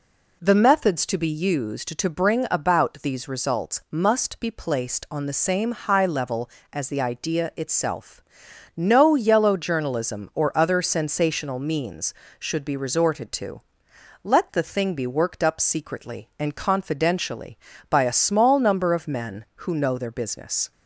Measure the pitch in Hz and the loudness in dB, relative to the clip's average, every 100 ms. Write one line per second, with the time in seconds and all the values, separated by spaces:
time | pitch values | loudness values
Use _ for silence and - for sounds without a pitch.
0 | _ _ _ _ 170 202 240 294 220 170 | _ _ _ _ 4 6 8 6 4 0
1 | - 175 160 156 185 156 107 117 - 156 | -4 -2 -2 -2 0 0 -2 -6 -8 -4
2 | 180 151 190 233 262 170 160 170 131 - | -4 0 2 2 0 0 2 4 2 0
3 | 147 131 - 131 - 120 85 - _ 156 | -6 -4 -6 -4 -2 -2 -4 -10 _ 0
4 | 196 247 - - 226 - - 139 127 - | 0 0 -4 -6 -8 -6 -4 -2 -2 -8
5 | - 147 143 139 - 185 226 233 - 196 | -8 -6 -4 -4 -2 -2 -2 -6 0 2
6 | 190 143 127 117 120 - _ 147 135 139 | 2 0 -2 -4 -6 -12 _ -8 -4 -2
7 | 127 123 160 165 165 - 156 - 123 90 | -2 -4 -4 -2 -2 -6 -6 -4 -4 -6
8 | - - _ _ - - - - 180 247 | -10 -20 _ _ -20 -20 -16 -4 4 6
9 | 311 294 214 220 214 190 165 165 147 123 | 6 4 4 4 4 0 0 -2 0 -2
10 | 113 104 101 - 151 - 165 180 175 170 | -4 -8 -8 -2 0 2 2 2 0 -2
11 | 151 - 165 - 143 127 143 156 117 82 | -2 0 0 0 -6 -6 -4 -4 -4 -8
12 | - - - _ - 156 143 139 135 156 | -10 -10 -20 _ -6 -6 -4 -4 -2 2
13 | 165 147 117 - 98 - _ _ _ - | 2 0 -8 -8 -8 -10 _ _ _ -20
14 | - - 190 277 - 180 160 - 190 156 | -20 -16 2 2 4 -2 -2 -2 -2 -2
15 | 123 135 175 - 160 - - 160 - - | -2 0 -2 2 -2 0 -4 -4 -6 -10
16 | 117 107 107 _ 151 - - 190 - 139 | -8 -12 -14 _ -6 -2 0 0 -2 0
17 | 160 180 - 117 - - - - _ 147 | 0 0 -4 -8 -10 -18 -20 -20 _ 4
18 | 127 - - 202 240 277 233 196 175 170 | 4 2 0 4 4 6 2 2 0 0
19 | 156 131 117 98 - _ - 160 139 127 | -2 -6 -6 -10 -14 _ -4 0 0 -2
20 | 120 113 113 - - - - _ | -6 -6 -6 -8 -6 -6 -6 _